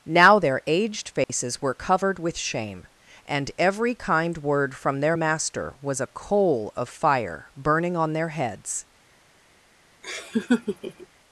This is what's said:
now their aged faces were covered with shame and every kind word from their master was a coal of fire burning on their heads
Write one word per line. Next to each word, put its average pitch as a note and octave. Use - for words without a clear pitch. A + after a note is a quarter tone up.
now F3
their D3
aged G#3
faces B2+
were C3
covered F#3
with E3
shame G#2
and C#3
every G#3
kind E3
word C#3+
from C#3
their E3
master D#3
was C#3
a B2+
coal E3
of B2
fire A2+
burning D#3
on D#3+
their D#3+
heads C#3+